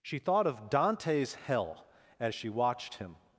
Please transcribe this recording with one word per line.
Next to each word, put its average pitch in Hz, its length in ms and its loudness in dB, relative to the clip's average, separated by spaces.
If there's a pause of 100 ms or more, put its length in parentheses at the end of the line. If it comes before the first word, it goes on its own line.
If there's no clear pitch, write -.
She - 180 -6
thought 185 280 2
of 110 220 -4
Dante's 151 680 2
hell 98 500 -2 (340)
as 113 160 -2
she - 160 -6
watched 120 460 0
him. 87 200 -10 (220)